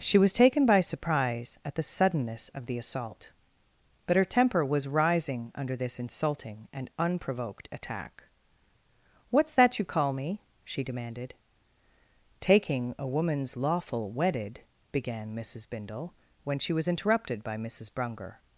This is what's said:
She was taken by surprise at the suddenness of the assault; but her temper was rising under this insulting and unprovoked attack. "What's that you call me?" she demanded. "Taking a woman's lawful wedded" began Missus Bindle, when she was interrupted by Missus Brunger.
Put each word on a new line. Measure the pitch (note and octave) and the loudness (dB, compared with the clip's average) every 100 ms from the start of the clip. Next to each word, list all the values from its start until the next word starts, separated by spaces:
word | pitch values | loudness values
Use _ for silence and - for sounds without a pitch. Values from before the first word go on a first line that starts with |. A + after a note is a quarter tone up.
She | - G3+ | 6 6
was | F#3+ | 6
taken | - B3+ D4 | 8 6 6
by | C4 G3 | 6 6
surprise | F3 D3 E3+ D3+ B2+ A#2+ A#2+ - | 4 -2 0 0 0 -2 -6 -8
at | D3+ | -6
the | - | 0
suddenness | D3+ - F#3+ E3 A#2 A2+ - | 2 4 4 2 -2 -4 -6
of | C#3+ A#2+ | -6 -6
the | B2 | -2
assault; | - C3+ A#2 - - _ _ _ _ _ _ _ - | 0 -2 -4 -10 -20 _ _ _ _ _ _ _ 0
but | F3+ | 2
her | |
temper | F#3+ B3 B3+ F3+ | 4 2 4 2
was | C#3 D3 C3+ | 2 0 0
rising | D3+ D#3+ F3 D#3 B2 A#2 | 2 2 2 0 -4 -8
under | - C3+ B2+ | -8 -6 -4
this | B2 - | -4 -4
insulting | A#2+ - D#3 D3 A#2+ G#2 A2 | -4 0 0 -2 -8 -14 -12
and | C3+ C3 - | -10 -10 -4
unprovoked | E3+ F3+ - B2 A#2 - - | -2 -2 -4 -6 -6 -8 -14
attack. | - - G#2+ C#2+ - - _ _ _ _ _ _ _ _ _ _ | -12 -8 -8 -10 -16 -20 _ _ _ _ _ _ _ _ _ _
"What's | C4 D#4 | 2 4
that | - B3 - | 6 6 4
you | |
call | G3 E3 C#3 | -2 0 0
me?" | C3+ C#3+ G#3 _ _ | 0 -4 -6 _ _
she | - - | -8 -6
demanded. | C3 B2 A#2+ A#2 B2 - _ _ _ _ _ _ _ _ _ _ | -4 -6 -8 -10 -12 -14 _ _ _ _ _ _ _ _ _ _
"Taking | - G3+ - C3 B2 - | 4 4 6 -2 -2 -6
a | C3+ | -4
woman's | C#3 E3+ D3 C3+ B2 | 0 0 0 -2 -2
lawful | C#3 F3 - A#2+ G#2 | 0 0 -2 -4 -4
wedded" | A#2+ F3+ C#3+ G#2 A#2+ _ _ _ | 0 0 0 -6 -10 _ _ _
began | C#3 B2 A2+ G#2+ | -4 -4 -8 -6
Missus | A2+ A2 A2+ - | -4 -4 -6 -8
Bindle, | A2+ G#2 G#2+ F3 _ _ _ | -8 -8 -8 -10 _ _ _
when | - C#3 | -4 -4
she | - | 0
was | D#3+ E3 | 0 0
interrupted | F3 G#3 A3 - A2+ | 0 2 0 0 -6
by | A2+ A2 | -4 -6
Missus | A2+ - A2 | -6 -6 -8
Brunger. | - B2 A2+ F#2 - _ | -6 -6 -6 -12 -14 _